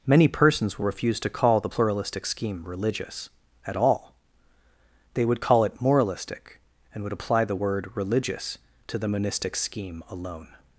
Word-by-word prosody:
Many 145 +4 +8
persons 145 -10 +3
will - - -3
refuse 100 +3 0
to - - -1
call 115 -3 +4
the - - -4
pluralistic 105 -3 -1
scheme 100 -7 -4
religious 95 +5 -5 0.4
at - - -6
all. - - +2 1.0
They 120 - +1
would 120 +1 +1
call 115 -3 +5
it 105 - -3
moralistic, 130 -7 0 0.3
and 105 - -8
would 100 0 -6
apply 115 +4 +1
the 100 -2 -3
word 100 -1 -2
religious 110 +6 -2 0.3
to - - -4
the 110 - -3
monistic 100 0 -2
scheme 90 -5 -4
alone. 90 -4 -10
105 Hz, 155 wpm, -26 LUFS, 95-120 Hz, 1.0 s, Many